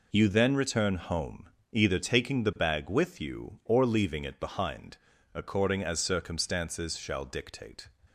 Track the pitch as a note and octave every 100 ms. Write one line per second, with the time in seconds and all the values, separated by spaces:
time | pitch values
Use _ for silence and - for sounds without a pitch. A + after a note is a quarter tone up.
0 | _ G2+ G#2+ G#2+ B2 C#3 C3 A#2 G#2 F2+
1 | - F2 C2 G#1+ - _ _ A2 G#2+ F2+
2 | - B2 A#2+ C3+ G#2+ - E2 D#2 D2 A2
3 | F3+ - D2 A#1 A1+ - - A#2 B2+ A2
4 | F#2+ D2+ C#2 - D#2 - F2 B1+ - -
5 | _ _ _ D#2 - G2 G2 F#2+ E2+ E2
6 | - F2+ - E2 - F2+ E2 - E2 -
7 | - C#2 C2+ D#2+ - - G#1+ - - _
8 | -